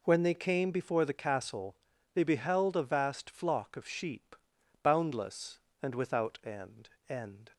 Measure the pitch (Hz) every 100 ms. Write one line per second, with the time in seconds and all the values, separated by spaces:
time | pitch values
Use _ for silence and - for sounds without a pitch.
0 | - 170 175 170 185 180 185 180 - 170
1 | 147 139 151 135 - 107 95 - _ _
2 | _ - 160 147 147 185 196 180 131 147
3 | 139 - - - 175 135 101 135 - -
4 | 170 123 _ - _ _ _ _ 147 156
5 | 165 120 95 - - - _ _ 139 120
6 | 123 120 110 - 117 104 92 110 113 _
7 | _ 131 110 101 113